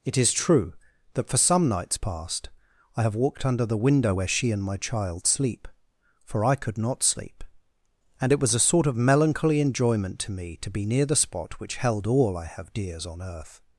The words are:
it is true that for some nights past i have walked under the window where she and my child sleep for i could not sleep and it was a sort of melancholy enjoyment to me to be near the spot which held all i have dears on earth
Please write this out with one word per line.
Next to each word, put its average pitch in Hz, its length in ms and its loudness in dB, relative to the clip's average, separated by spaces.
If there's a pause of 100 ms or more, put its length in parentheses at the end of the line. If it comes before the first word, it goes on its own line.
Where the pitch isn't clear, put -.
it - 140 -2
is 123 160 4
true 113 400 2 (400)
that 123 160 -4
for 131 80 0
some 175 320 4
nights 92 280 -2
past - 540 -8 (460)
i 117 80 0
have 107 120 0
walked 131 300 -2
under 123 200 0
the 110 120 -2
window 117 380 4
where 92 140 0
she - 240 0
and 101 120 -2
my 98 140 -4
child 95 480 -6
sleep - 420 -2 (560)
for 107 220 -2
i 139 100 4
could 113 220 -6
not 113 260 -2
sleep - 400 -4 (760)
and 127 100 2
it 143 80 4
was 135 140 0
a 117 60 0
sort 170 280 2
of 131 80 -2
melancholy 147 640 2
enjoyment 117 600 0
to - 120 -6
me 87 260 -8
to - 120 -10
be 101 160 -4
near 120 220 2
the 139 100 0
spot - 440 -2
which - 180 -10
held 107 300 -2
all 113 300 2
i 82 80 -8
have - 280 -14
dears 87 320 -6
on 85 160 -12
earth 87 400 -12 (180)